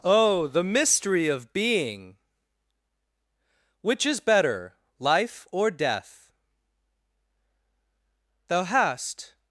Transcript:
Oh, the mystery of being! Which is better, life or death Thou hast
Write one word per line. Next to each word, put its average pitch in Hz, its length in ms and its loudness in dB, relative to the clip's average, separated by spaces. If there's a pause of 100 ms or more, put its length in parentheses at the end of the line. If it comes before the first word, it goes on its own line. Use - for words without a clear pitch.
Oh, 196 440 4
the 147 160 0
mystery 190 640 0
of 131 260 -4
being! 120 640 -4 (1600)
Which 226 220 0
is 277 160 -2
better, 135 540 0 (240)
life 165 540 -2
or 202 180 0
death 135 640 -6 (2250)
Thou 175 160 0
hast 185 720 -2 (160)